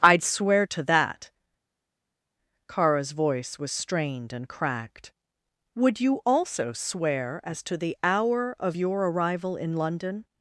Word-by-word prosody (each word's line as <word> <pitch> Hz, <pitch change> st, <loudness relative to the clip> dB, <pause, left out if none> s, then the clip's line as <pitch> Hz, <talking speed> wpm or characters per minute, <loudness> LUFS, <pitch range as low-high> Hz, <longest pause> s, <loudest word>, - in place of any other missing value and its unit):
"I'd 175 Hz, -1 st, +10 dB
swear 200 Hz, +1 st, +4 dB
to 175 Hz, -3 st, -4 dB
that," 160 Hz, +1 st, +3 dB, 1.4 s
Kara's 145 Hz, -3 st, +2 dB
voice 150 Hz, -5 st, -2 dB
was 145 Hz, -2 st, -6 dB
strained 135 Hz, -8 st, -3 dB
and 125 Hz, +1 st, -9 dB
cracked. 120 Hz, -8 st, -5 dB, 0.6 s
"Would 250 Hz, -2 st, +3 dB
you 270 Hz, +2 st, +2 dB
also 265 Hz, -, +2 dB
swear 140 Hz, -, -3 dB
as 160 Hz, -, -7 dB
to 180 Hz, -, -4 dB
the 170 Hz, 0 st, -4 dB
hour 235 Hz, +7 st, +2 dB
of 180 Hz, -2 st, -2 dB
your 185 Hz, +2 st, 0 dB
arrival 175 Hz, +1 st, -1 dB
in 165 Hz, -1 st, -4 dB
London?" 175 Hz, +7 st, -4 dB
170 Hz, 135 wpm, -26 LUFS, 150-195 Hz, 1.4 s, I'd